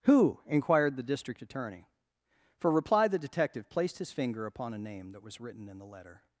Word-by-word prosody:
"Who?" 265 Hz, -2 st, +6 dB
inquired 150 Hz, -1 st, +3 dB
the 130 Hz, -, -7 dB
District 125 Hz, -2 st, -5 dB
Attorney. 110 Hz, -6 st, -10 dB, 0.7 s
For 170 Hz, -, +2 dB
reply 215 Hz, +8 st, +4 dB
the 195 Hz, -3 st, -1 dB
detective 125 Hz, -6 st, -3 dB
placed 175 Hz, 0 st, -2 dB
his 185 Hz, -, -8 dB
finger 120 Hz, -6 st, -4 dB
upon 115 Hz, +2 st, -8 dB
a -, -, -10 dB
name 100 Hz, -3 st, -11 dB
that 100 Hz, 0 st, -19 dB
was 110 Hz, 0 st, -15 dB
written 115 Hz, -3 st, -14 dB
in 95 Hz, -1 st, -17 dB
the 100 Hz, -, -17 dB
letter. 95 Hz, -3 st, -19 dB
120 Hz, 195 wpm, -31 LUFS, 105-155 Hz, 0.7 s, Who